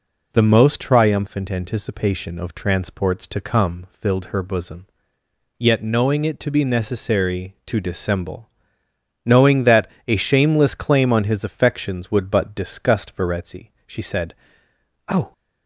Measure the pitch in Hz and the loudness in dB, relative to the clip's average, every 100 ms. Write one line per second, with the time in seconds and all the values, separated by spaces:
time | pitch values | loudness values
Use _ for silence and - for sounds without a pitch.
0 | _ _ _ 117 110 110 139 - - 123 | _ _ _ 2 6 6 6 2 2 4
1 | 110 101 101 101 92 92 87 110 - - | 4 2 -2 -6 -4 -6 -4 -6 -6 -4
2 | 104 92 - 85 87 - 101 95 90 - | -2 -2 -6 -8 -8 -6 -2 -2 -2 -4
3 | 95 90 - 104 - 113 92 87 87 _ | -2 -2 -6 -8 -2 0 0 -4 -14 _
4 | 104 95 90 101 92 95 87 87 92 _ | -4 -4 -4 -6 -4 -6 -6 -14 -18 _
5 | _ _ _ _ _ _ 117 113 110 117 | _ _ _ _ _ _ 0 0 0 0
6 | 131 147 156 151 151 147 135 120 110 120 | 0 0 -2 -6 -2 -2 0 -2 -2 -8
7 | - 104 92 90 95 _ - 113 90 87 | -2 0 0 -2 -8 _ -4 -4 -4 -6
8 | - 98 87 90 - _ _ _ _ _ | -4 -4 -4 -10 -16 _ _ _ _ _
9 | _ _ 117 123 139 139 120 113 - _ | _ _ 2 4 6 4 4 4 2 _
10 | - 107 - 135 151 156 143 - - 139 | -4 -2 2 2 4 4 2 0 0 2
11 | 127 113 101 104 104 _ 123 - - 92 | 4 2 0 -2 -4 _ 0 0 -8 -8
12 | 90 104 95 101 - 104 92 - - 107 | -2 -2 2 0 0 -8 -10 -4 0 0
13 | - - 90 87 - 92 104 _ _ - | -2 -6 -4 -4 -8 -18 -20 _ _ -10
14 | - 98 90 - _ _ _ _ _ _ | -6 -6 -6 -12 _ _ _ _ _ _
15 | - 190 - _ _ _ | -4 -4 -4 _ _ _